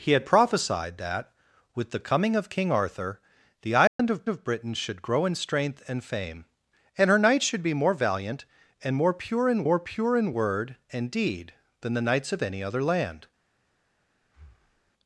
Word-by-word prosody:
He 150 Hz, -, +3 dB
had 135 Hz, -2 st, +4 dB
prophesied 165 Hz, -, +3 dB
that, 85 Hz, -3 st, -6 dB, 0.4 s
with 120 Hz, -1 st, -5 dB
the 115 Hz, -, -4 dB
coming 215 Hz, -, +1 dB
of 210 Hz, -, -1 dB
King 190 Hz, -2 st, -1 dB
Arthur, 95 Hz, -, -2 dB, 0.4 s
the 110 Hz, +2 st, -2 dB
island 235 Hz, -, +5 dB
of 220 Hz, -7 st, -2 dB
of 210 Hz, -8 st, -3 dB
Britain 115 Hz, -1 st, -4 dB
should 110 Hz, -4 st, -5 dB
grow 120 Hz, -, 0 dB
in 180 Hz, -3 st, 0 dB
strength 145 Hz, -3 st, -3 dB
and 125 Hz, -1 st, -5 dB
fame, 85 Hz, -8 st, -7 dB, 0.5 s
and 195 Hz, 0 st, +5 dB
her 205 Hz, +2 st, +7 dB
knights 250 Hz, +6 st, +5 dB
should 230 Hz, -8 st, 0 dB
be 165 Hz, -2 st, 0 dB
more 150 Hz, +7 st, +2 dB
valiant 105 Hz, -, -2 dB, 0.4 s
and 135 Hz, -1 st, -1 dB
more 175 Hz, +5 st, +3 dB
pure 235 Hz, +7 st, -1 dB
in 225 Hz, -6 st, +1 dB
more 175 Hz, +2 st, +3 dB
pure 225 Hz, +7 st, -1 dB
in 215 Hz, -7 st, +1 dB
word 110 Hz, +3 st, -2 dB, 0.2 s
and 120 Hz, -1 st, -5 dB
deed 90 Hz, -, -3 dB, 0.3 s
than 120 Hz, -1 st, -4 dB
the 120 Hz, -, -1 dB
knights 130 Hz, +6 st, 0 dB
of 195 Hz, -, -2 dB
any 95 Hz, 0 st, -4 dB
other 125 Hz, +8 st, -3 dB
land. 150 Hz, -, -1 dB
135 Hz, 180 wpm, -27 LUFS, -, 0.5 s, her